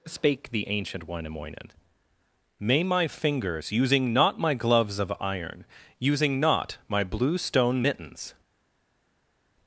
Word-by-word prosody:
Spake 145 -5 -1
the 110 -4 -3
ancient 100 -4 -4
Wainamoinen: 80 -2 -10 0.9
"May 125 +9 +3
my 180 -1 +2
fingers, 115 - -3
Using 130 +2 +3
not 125 +5 +4
my 160 -3 +1
gloves 115 -4 +2
of 100 -2 -2
iron, 95 -4 -6 0.4
Using 140 +1 +2
not 160 +2 +1
my 100 -1 0
blue 125 - -1
stone 125 -6 +1
mittens?" 120 - -3
120 Hz, 120 wpm, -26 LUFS, 100-145 Hz, 0.9 s, not